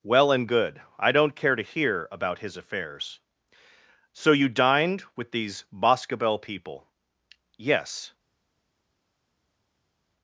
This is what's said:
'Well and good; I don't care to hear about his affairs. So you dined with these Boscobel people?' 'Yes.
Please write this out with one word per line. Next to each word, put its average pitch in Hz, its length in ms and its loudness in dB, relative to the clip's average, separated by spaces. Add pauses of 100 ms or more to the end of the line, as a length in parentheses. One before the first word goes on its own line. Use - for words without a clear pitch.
'Well 135 280 4
and 127 160 2
good; 107 340 0 (160)
I 110 140 2
don't 147 240 2
care 135 200 0
to 113 60 -6
hear 104 500 -4
about 90 280 -6
his 92 180 -12
affairs. 82 640 -12 (920)
So - 200 2
you 139 180 4
dined 143 540 2 (120)
with 120 140 -10
these 107 420 -8
Boscobel 110 680 0
people?' 80 480 -14 (680)
'Yes. 110 580 -4 (2000)